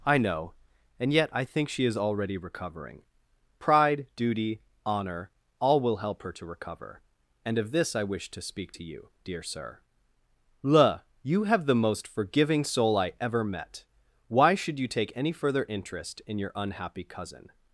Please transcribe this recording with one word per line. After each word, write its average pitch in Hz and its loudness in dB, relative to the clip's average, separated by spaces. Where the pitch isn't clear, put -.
"I 143 4
know. 87 0
And 135 0
yet 156 4
I 127 -2
think 147 -2
she 131 0
is 113 2
already 101 -2
recovering. 82 -12
Pride, 147 4
duty, 110 0
honor, 98 -4
all 139 4
will 120 2
help 101 -6
her 90 -8
to - -14
recover. 82 -12
And 117 0
of 110 -2
this 160 0
I 107 0
wish 98 -6
to - -12
speak - -10
to - -16
you, 78 -14
dear 85 -8
sir." 60 -12
"Le, 135 6
you 185 0
have 202 2
the 139 6
most 110 2
forgiving 143 2
soul 110 2
I 92 0
ever 117 0
met! 95 -8
Why 143 6
should 156 -6
you 127 -2
take 110 -2
any 147 -2
further 139 0
interest 92 -8
in 107 -4
your 98 -4
unhappy 98 -8
cousin?" 80 -14